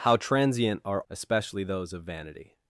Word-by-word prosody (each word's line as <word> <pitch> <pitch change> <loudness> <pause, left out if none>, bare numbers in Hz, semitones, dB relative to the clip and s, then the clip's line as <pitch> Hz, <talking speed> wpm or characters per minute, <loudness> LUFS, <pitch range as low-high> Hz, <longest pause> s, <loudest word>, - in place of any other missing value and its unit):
How 120 0 +7
transient 120 -7 +2
are 100 0 -2
especially 100 0 -2
those 95 -2 -5
of 90 - -9
vanity! 80 -3 -12
100 Hz, 155 wpm, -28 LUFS, 90-115 Hz, -, How